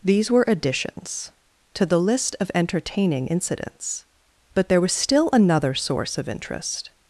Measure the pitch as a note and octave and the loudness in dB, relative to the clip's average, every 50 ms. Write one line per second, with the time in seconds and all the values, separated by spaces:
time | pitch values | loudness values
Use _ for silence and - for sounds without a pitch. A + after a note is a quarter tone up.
0 | - F#3 G3 G#3 A3 - A#3+ B3 A#3+ - A3 D#3+ - C#3 - - - - _ - | 4 4 2 2 2 4 4 4 4 4 2 2 0 -2 -2 -2 -6 -8 _ -12
1 | - - - - - - _ _ _ _ _ _ _ _ _ - G3 D#3+ F3+ E3+ | -14 -12 -12 -12 -12 -14 _ _ _ _ _ _ _ _ _ -2 0 2 2 2
2 | F3 G3+ A#3+ C4 - - - - G3 - - F3+ E3+ F3 - E3 - - - G3 | 2 2 0 0 -2 -6 -4 -4 -6 -2 0 -2 0 0 -2 -6 -6 -4 -2 0
3 | G3 F3+ D3+ C3 C3 - E3 F3+ - - D3 - - - _ _ - - - - | 0 0 0 -2 -2 -2 -2 -2 -2 -4 -6 -6 -6 -12 _ _ -10 -10 -10 -10
4 | _ _ _ _ _ _ _ _ _ _ _ G3 F#3 - F#3 F3+ F3 F#3 - - | _ _ _ _ _ _ _ _ _ _ _ -2 2 2 2 2 2 0 -2 -4
5 | - - C4+ D4 D#4+ - - A#3+ G#3 F3 E3 D#3 D3+ C3+ C3+ - - - C#3 C3+ | 0 2 2 2 4 4 6 6 6 6 4 2 2 0 -2 -4 -4 -4 -4 -4
6 | - - - - C#3 A#2+ A2 - - - - - - - - - - - _ _ | -4 -6 -6 -8 -6 -8 -8 -10 -8 -10 -10 -8 -8 -10 -10 -10 -12 -16 _ _
7 | _ | _